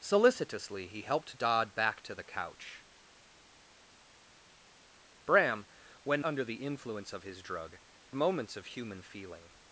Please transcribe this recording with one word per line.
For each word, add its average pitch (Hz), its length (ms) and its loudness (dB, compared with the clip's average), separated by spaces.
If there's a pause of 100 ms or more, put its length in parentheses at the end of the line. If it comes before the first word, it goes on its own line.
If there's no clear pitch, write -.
Solicitously 156 840 4
he 104 160 -8
helped 139 340 -2
Dodd 113 380 2
back 110 260 2
to 104 140 -10
the - 80 -10
couch. - 640 -8 (2500)
Bram, 143 400 6 (360)
when 143 220 2
under 147 180 0
the 117 220 -6
influence 117 480 -6
of 92 100 -8
his 95 200 -12
drug, 82 340 -8 (380)
moments 147 420 0
of 95 80 -12
human 101 380 -10
feeling. 87 480 -14 (200)